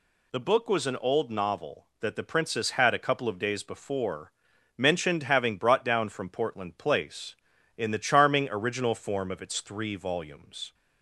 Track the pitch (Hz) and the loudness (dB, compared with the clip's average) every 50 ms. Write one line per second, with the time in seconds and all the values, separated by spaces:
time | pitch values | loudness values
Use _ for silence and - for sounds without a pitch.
0 | _ _ _ _ _ _ - 127 120 170 208 233 226 - 202 165 123 139 127 - | _ _ _ _ _ _ -10 -8 0 2 2 2 2 2 0 0 0 -2 -4 -2
1 | - 123 139 156 151 120 110 104 101 104 104 90 85 71 - - _ _ _ _ | 0 2 2 2 2 0 -2 0 0 0 0 -2 -6 -12 -12 -14 _ _ _ _
2 | - 107 - - - - - 160 160 - - 123 104 - - - 127 117 104 95 | -6 -4 -4 -4 -10 -2 0 0 0 0 -2 -2 -2 -2 2 4 4 4 4 2
3 | - - 131 - 127 113 98 90 104 104 104 98 - - 98 - - - 143 135 | 0 -2 -2 0 0 -4 -2 -2 -2 -2 -2 -4 -6 -12 -14 -14 -8 -6 -4 -2
4 | 120 101 80 73 78 - _ _ _ _ _ _ _ _ _ - 123 143 170 175 | -2 -2 -4 -6 -10 -18 _ _ _ _ _ _ _ _ _ 2 2 2 2 4
5 | - 185 175 160 135 117 139 131 120 117 107 85 110 113 127 127 - 123 117 117 | 0 0 0 -2 0 2 2 2 4 0 -2 2 4 4 4 4 4 0 0 0
6 | 110 101 - - 98 90 - - 113 107 - 98 92 85 - - - 147 139 98 | 0 -4 -6 -10 -10 -10 -4 -4 -4 -4 -4 -8 -12 -12 -14 -6 0 2 2 2
7 | 78 69 - - - - - _ _ _ _ _ _ _ _ - 117 107 107 107 | 0 -4 -12 -14 -14 -14 -16 _ _ _ _ _ _ _ _ -6 -4 -2 -2 -4
8 | - - 147 143 143 143 143 143 139 127 104 104 104 123 120 131 127 117 107 - | 0 4 6 6 8 8 4 2 0 0 -4 -2 -2 -4 -2 0 0 0 -2 -2
9 | - 113 101 98 95 92 95 - 98 - - - - - 104 104 110 107 104 90 | -4 -4 -2 -2 -2 -4 -6 -8 -8 -8 -8 -8 -8 -8 -8 -6 -6 -6 -6 -6
10 | 87 92 87 87 80 76 71 65 - 92 - - - - _ _ _ _ _ _ | -4 -4 -4 -4 -6 -10 -14 -18 -20 -18 -14 -14 -14 -14 _ _ _ _ _ _